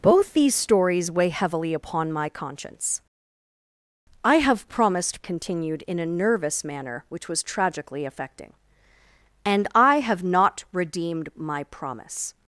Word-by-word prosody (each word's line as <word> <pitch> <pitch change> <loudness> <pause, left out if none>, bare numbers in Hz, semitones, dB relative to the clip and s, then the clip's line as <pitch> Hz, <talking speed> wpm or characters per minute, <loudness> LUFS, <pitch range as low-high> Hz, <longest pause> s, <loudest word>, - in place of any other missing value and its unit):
Both 390 +3 +6
these 285 -6 +5
stories 180 -4 +3
weigh 180 +1 +2
heavily 165 -2 -2
upon 160 0 -4
my 150 -1 -2
conscience. 140 -1 -5 1.2
I 295 - +7
have 270 -9 +2
promised 185 -6 +1
continued 165 -3 -5
in 180 -2 -4
a 165 - -3
nervous 175 -3 0
manner 135 -5 -9
which 170 +1 -12
was 165 -1 0
tragically 150 -7 -3
affecting," 135 0 -11 0.9
and 205 0 +3
I 275 +6 +8
have 210 -7 -1
not 185 +2 +3
redeemed 170 -2 -4
my 150 -2 -6
promise. - - -8
175 Hz, 130 wpm, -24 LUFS, 155-200 Hz, 1.2 s, I